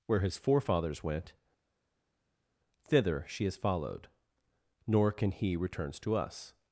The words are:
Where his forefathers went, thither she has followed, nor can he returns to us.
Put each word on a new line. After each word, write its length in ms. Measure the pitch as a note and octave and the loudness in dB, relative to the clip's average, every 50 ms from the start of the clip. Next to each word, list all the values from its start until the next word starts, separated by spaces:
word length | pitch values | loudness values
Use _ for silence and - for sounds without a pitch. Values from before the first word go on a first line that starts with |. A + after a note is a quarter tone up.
| _ | _
Where 140 | - A2 G2 | 2 2 2
his 180 | F#2 F#2+ - | 2 0 -2
forefathers 640 | - - C3+ C#3 C#3+ - - F#2+ E2+ E2 E2 D2 - - | 0 2 2 2 2 4 2 0 2 0 -2 -6 -4 -4
went, 300 | D#2+ D2+ E2 - - - _ _ _ _ _ _ _ _ _ _ _ _ _ _ _ _ _ _ _ _ _ _ _ _ _ _ _ _ _ _ | -4 -4 -4 -6 -10 -20 _ _ _ _ _ _ _ _ _ _ _ _ _ _ _ _ _ _ _ _ _ _ _ _ _ _ _ _ _ _
thither 420 | - D3+ C#3 G#2 F#2 D#2 C#2+ D#2+ | 4 4 4 4 4 -2 -2 -6
she 160 | - - - A2 | -8 -6 -4 -4
has 100 | F#2+ - | -4 -4
followed, 520 | - - G#2 F#2 E2+ D2 A1 G1+ - - - _ _ _ _ _ _ _ _ _ _ _ _ _ _ _ | -2 0 0 0 0 -2 -6 -8 -10 -14 -20 _ _ _ _ _ _ _ _ _ _ _ _ _ _ _
nor 260 | - G#2+ G#2+ G#2 G#2 | 2 4 4 4 4
can 200 | G#2 - A2+ G2 | 2 0 -2 -2
he 240 | F#2 - A2 F#2+ F2 | 0 0 -2 -2 0
returns 440 | E2 F2+ F2+ - - D#2+ C#2+ C#2 - | 0 -2 -4 -4 -6 -8 -8 -8 -8
to 160 | - G#2+ A2 | -4 -2 -2
us. 380 | G#2 D2 - - - - - _ _ _ _ | -2 -2 -6 -10 -16 -18 -20 _ _ _ _